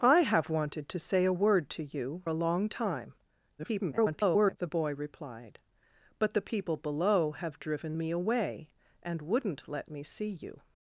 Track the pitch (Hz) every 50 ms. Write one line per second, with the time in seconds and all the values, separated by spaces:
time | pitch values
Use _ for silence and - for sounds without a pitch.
0 | - 247 294 359 320 214 208 170 151 - 160 156 151 147 - 160 147 - - 175
1 | - - 202 185 180 185 185 175 196 214 208 180 147 - - - 156 135 - 147
2 | 120 131 156 180 180 170 160 160 165 165 170 180 208 214 - - 233 196 160 127
3 | 110 131 - _ _ _ _ _ _ _ _ - - - 220 196 208 160 - 226
4 | 226 160 151 - 208 185 165 202 214 196 - _ 180 151 - 165 156 147 143 143
5 | 147 147 - - 160 131 117 113 123 107 - - _ _ _ _ _ _ _ _
6 | _ _ _ _ 214 208 - 208 - - - 208 - - 160 143 - 151 147 147
7 | 170 202 214 185 160 151 147 - 180 160 143 _ - 156 151 143 - 156 156 160
8 | 165 160 170 175 180 208 240 247 190 127 113 104 151 _ _ _ _ _ _ _
9 | _ 175 170 160 147 156 202 269 - 208 147 - - - 143 147 - - 151 147
10 | 147 - - - 214 214 196 160 - 98 - - _ _ _ _